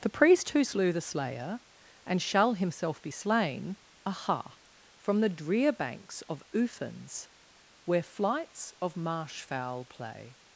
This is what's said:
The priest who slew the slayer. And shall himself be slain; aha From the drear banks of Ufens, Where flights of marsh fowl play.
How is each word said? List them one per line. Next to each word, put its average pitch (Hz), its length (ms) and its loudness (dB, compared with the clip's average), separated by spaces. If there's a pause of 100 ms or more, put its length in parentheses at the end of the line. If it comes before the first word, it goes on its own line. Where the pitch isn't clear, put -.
The - 80 0
priest 339 400 6
who 294 140 4
slew 190 320 2
the 165 80 0
slayer. 135 600 -6 (440)
And 180 160 2
shall 214 320 4
himself 175 480 -2
be 151 100 -10
slain; 185 680 0 (280)
aha - 540 -2 (380)
From 202 240 0
the 220 80 4
drear 196 440 2
banks - 560 -8
of 147 140 -6 (100)
Ufens, 127 760 -4 (560)
Where 175 180 2
flights - 800 -4
of 180 160 -2
marsh 165 460 -6
fowl 127 420 -6
play. 113 520 -14 (200)